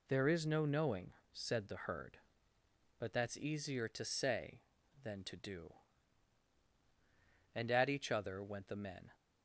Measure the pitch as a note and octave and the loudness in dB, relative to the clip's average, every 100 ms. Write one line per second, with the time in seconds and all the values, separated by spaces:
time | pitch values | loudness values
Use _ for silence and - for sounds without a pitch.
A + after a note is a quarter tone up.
0 | - C3+ C3+ E3+ D#3 D#3 D3+ C#3+ D#3 F#2+ | 2 4 6 4 4 2 4 2 2 0
1 | - - _ - - A#2 F#2+ F#2 - E2 | -4 -16 _ -10 0 0 0 -6 -4 -4
2 | B1+ - _ _ _ _ _ _ _ _ | -6 -16 _ _ _ _ _ _ _ _
3 | A#2 A#2+ A#2+ - D3 D3+ D3 B2+ A2+ - | -2 0 0 -2 -2 -2 -2 -2 -2 -4
4 | A2 - C#3 G#2+ D2 - _ _ _ - | -4 0 2 0 -2 -14 _ _ _ -12
5 | A#2 G2+ F#2 F2+ G#2 F#2 E2 - _ _ | -8 -6 -8 -10 -8 -10 -10 -18 _ _
6 | _ _ _ _ _ _ _ _ _ _ | _ _ _ _ _ _ _ _ _ _
7 | _ _ - - _ A2+ A#2 B2 C3 C#3+ | _ _ -20 -20 _ -4 4 6 6 2
8 | - A2 G2+ F#2+ G2+ G2+ G2 G2+ G2 F2+ | 2 0 0 -6 -6 -8 -6 -6 -6 -8
9 | E2+ - _ _ | -16 -20 _ _